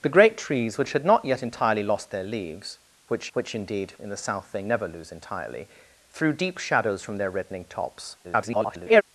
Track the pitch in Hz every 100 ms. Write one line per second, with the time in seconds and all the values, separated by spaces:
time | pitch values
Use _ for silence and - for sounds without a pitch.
0 | 147 165 220 220 - 135 113 104 139 147
1 | 156 220 135 123 120 - 120 104 101 101
2 | - 98 95 113 85 82 - - _ _
3 | _ 117 - 123 120 113 98 104 95 -
4 | 104 101 - 101 - 101 98 113 95 82
5 | 80 85 - 95 58 60 - - - _
6 | _ - 156 143 180 180 - 135 110 95
7 | - 101 98 92 92 95 90 - - -
8 | - - 90 113 107 113 110 - 87 220
9 | -